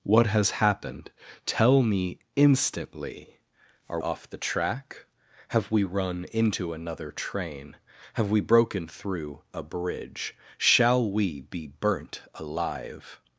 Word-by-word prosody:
What 110 +3 +6
has 105 -2 +3
happened? 105 -2 0 0.3
Tell 130 +4 +5
me 95 -5 0 0.2
instantly! 140 -2 +1 0.5
Are - - -4
off - - -5
the - - -11
track? 135 +4 -3 0.4
Have 110 -3 0
we 110 -2 +3
run 90 -2 -2
into 105 -6 +1
another 80 -1 -7
train? 75 -8 -6 0.4
Have 105 -3 0
we 105 -1 +4
broken 115 -6 +3
through 80 -4 -7
a - - -6
bridge? 90 +4 -6 0.2
Shall 120 -1 +6
we 100 -8 -1
be 80 +3 -9
burnt 95 +8 -3
alive? 80 +2 -6
100 Hz, 120 wpm, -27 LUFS, 85-110 Hz, 0.5 s, What